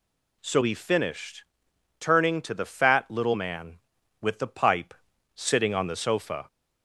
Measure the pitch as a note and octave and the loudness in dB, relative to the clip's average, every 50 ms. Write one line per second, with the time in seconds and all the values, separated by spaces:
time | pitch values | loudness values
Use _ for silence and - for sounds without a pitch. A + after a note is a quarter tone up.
0 | _ _ _ _ _ _ _ _ - - - C#3+ B2 A#2 G#2+ - - - F3+ E3+ | _ _ _ _ _ _ _ _ -12 2 2 2 2 2 -2 -4 -2 0 2 2
1 | B2 E2+ C#2+ - - - - - - _ _ _ _ _ _ _ _ _ _ _ | 2 -2 -4 -8 -14 -14 -16 -20 -20 _ _ _ _ _ _ _ _ _ _ _
2 | - D#3 D#3+ E3 D#3+ E3 E3 D#3+ - - A2 F#2 F#2+ - - - C3+ C3 C3 C#3 | 0 4 4 4 4 2 -2 -2 -6 -8 -6 -6 -6 -6 -2 2 4 4 4 4
3 | - _ A2 A#2 A#2 A#2+ A#2 G#2 F#2 F2+ F2 E2 E2+ E2+ E2+ E2+ _ _ _ _ | 0 _ -6 -2 0 0 0 0 -2 -6 -6 -10 -12 -16 -18 -20 _ _ _ _
4 | _ _ _ _ - G#2+ G#2+ - C3 A#2 _ - - A2+ F#2 F2 E2+ _ - _ | _ _ _ _ -4 -4 -2 -2 -8 -8 _ 2 2 2 2 2 -4 _ -20 _
5 | _ _ _ _ _ _ _ - - - - B2 A2 G#2 G2+ F#2+ F#2 E2+ E2 - | _ _ _ _ _ _ _ -8 -2 2 2 2 2 2 0 -2 -2 -2 -4 -4
6 | - A#2+ A2+ G#2 - - E2+ D2 C#2 - _ _ _ _ _ _ | 0 0 0 -2 -2 -6 -8 -8 -8 -14 _ _ _ _ _ _